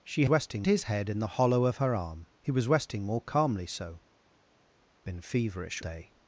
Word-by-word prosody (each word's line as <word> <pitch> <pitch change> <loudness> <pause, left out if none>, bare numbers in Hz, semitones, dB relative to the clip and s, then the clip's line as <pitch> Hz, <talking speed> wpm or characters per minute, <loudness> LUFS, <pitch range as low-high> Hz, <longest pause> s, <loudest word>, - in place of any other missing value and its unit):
She 150 - +1
resting 130 -9 +2
his 200 0 +4
head 105 -1 -2
in 105 0 -2
the 110 -1 -4
hollow 125 -1 +4
of 125 - +1
her 135 -3 +1
arm; 85 -5 -6 0.2
he 140 - -2
was 130 -1 +1
resting 130 -9 +2
more 110 +4 -2
calmly 125 - 0
so. 85 0 -8 1.1
Been 90 -2 -9
feverish 105 -3 -3
day. 80 0 -11
110 Hz, 180 wpm, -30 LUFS, 90-130 Hz, 1.1 s, his